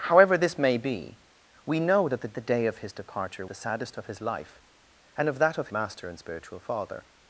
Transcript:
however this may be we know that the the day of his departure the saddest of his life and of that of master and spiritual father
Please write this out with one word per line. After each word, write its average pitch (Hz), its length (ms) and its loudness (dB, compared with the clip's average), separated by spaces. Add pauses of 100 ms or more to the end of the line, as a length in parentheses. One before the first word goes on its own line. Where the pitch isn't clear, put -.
however 190 300 10
this 170 220 0
may 131 220 2
be 110 400 -6 (480)
we 156 120 0
know 180 300 2
that 127 120 -4
the 110 140 -10
the 117 140 -8
day 120 200 2
of 107 100 -2
his - 160 -12
departure 95 540 -8
the 98 140 -12
saddest 117 360 -6
of 107 80 -12
his 104 160 -12
life 107 400 -8 (560)
and 151 100 0
of 135 120 -4
that 156 180 2
of 147 140 -6
master 104 380 -6
and 85 100 -12
spiritual 82 400 -12
father 104 460 -8 (260)